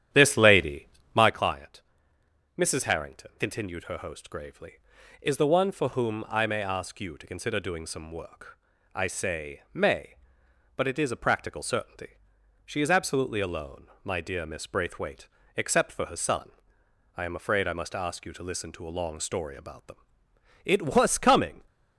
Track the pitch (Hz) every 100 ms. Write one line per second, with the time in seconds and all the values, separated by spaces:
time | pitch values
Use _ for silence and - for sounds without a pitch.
0 | _ 143 143 - 107 98 76 71 - _
1 | _ 113 110 - 92 71 73 - _ _
2 | _ _ _ _ _ - 175 139 - 85
3 | 71 67 - _ 117 - 101 87 - 85
4 | 85 73 - 85 71 - 85 - _ -
5 | - - 156 135 147 175 196 - 139 131
6 | 120 110 107 110 110 107 98 95 90 -
7 | 92 73 - 90 123 104 95 82 80 87
8 | 80 82 - - - - _ _ _ -
9 | 95 - 101 82 73 71 _ 160 196 87
10 | - - _ _ _ _ _ - 131 131
11 | 143 113 135 107 - - - 117 - -
12 | - _ _ _ _ _ - 143 147 185
13 | - 135 127 107 95 82 71 65 - -
14 | - 90 85 90 78 76 - 101 87 -
15 | 85 69 - _ _ - - 170 - -
16 | 90 82 - 90 - _ _ _ _ _
17 | _ - 87 85 - 104 90 85 85 101
18 | 90 - 87 - 87 104 82 - 85 85
19 | 85 78 - 101 76 71 78 78 - -
20 | _ _ _ _ _ _ - 185 160 233
21 | 240 - - 262 95 - - _ _